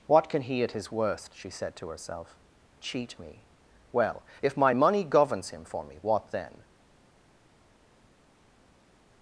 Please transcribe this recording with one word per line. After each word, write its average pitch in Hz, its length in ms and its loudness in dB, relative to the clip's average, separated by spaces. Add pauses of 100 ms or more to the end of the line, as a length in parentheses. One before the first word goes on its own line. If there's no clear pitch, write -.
"What 156 240 6
can 147 140 0
he 123 200 0
at 113 80 0
his 104 220 -8
worst?" 107 420 -2
she - 160 -14
said - 260 -8
to 87 140 -10
herself. 85 480 -12 (420)
"Cheat - 400 -8
me. 80 280 -18 (440)
Well! 110 320 2 (180)
if 139 140 0
my 135 180 6
money 175 320 4
governs 143 460 2
him 80 140 -14
for 80 240 -8
me, 73 160 -18
what 104 300 0
then? 85 320 -8 (2500)